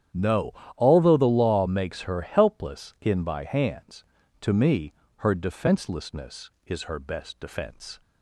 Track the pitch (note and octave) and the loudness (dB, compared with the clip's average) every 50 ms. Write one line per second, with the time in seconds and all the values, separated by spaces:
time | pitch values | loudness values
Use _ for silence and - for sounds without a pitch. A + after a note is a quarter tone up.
0 | _ _ - F2 F#2+ G#2+ A2+ G#2 D2 - - - - - - - A#2+ C3 D#3+ F3+ | _ _ -6 -2 0 2 0 0 0 -4 -10 -16 -20 -20 -4 2 4 6 6 6
1 | E3 F3 D#3+ C#3+ C3+ B2 A#2+ A#2+ A#2+ A2+ G#2+ G2 F#2+ F2+ F#2 G2 F#2+ F2+ - - | 8 6 6 6 6 4 4 4 4 4 4 2 2 2 0 -2 -2 -4 -8 -10
2 | - - F#2 F2+ E2+ - - G3+ G#3+ G#3 _ _ - C#2 C#2 - - - _ _ | -8 -6 -6 -6 -6 -2 2 4 4 4 _ _ -10 -10 -10 -12 -16 -20 _ _
3 | - A2 G2+ F2+ E2+ E2+ D#2 D2 D2 - - C#3 C#3 G#2+ C#2+ - _ _ - - | -2 0 0 0 0 -2 -4 -6 -6 -4 -2 -2 -2 -2 -4 -8 _ _ -20 -20
4 | _ _ _ _ _ _ _ _ - A2+ G2+ G#2 B2+ E3+ D3+ F2+ D2+ D2 _ _ | _ _ _ _ _ _ _ _ -2 0 2 4 4 2 2 0 -4 -10 _ _
5 | _ _ _ _ - A2 G2 F2 E2+ F#2 - - - - G3 - - - F2 D2 | _ _ _ _ -2 -2 -2 0 -4 -6 -8 -2 0 0 2 2 0 -8 -8 -8
6 | - - - D2 C2 - - - - - _ _ _ - F#2 E2 - - D#2+ D2 | -10 -10 -12 -12 -12 -12 -16 -20 -20 -20 _ _ _ -10 -10 -8 -8 -10 -10 -10
7 | C#2+ D2+ E2 D#2 - - - _ - C2+ - - D2+ A1 - _ - - - - | -8 -8 -10 -10 -10 -14 -16 _ -16 -10 -10 -10 -10 -10 -12 _ -20 -20 -20 -20
8 | _ _ _ _ | _ _ _ _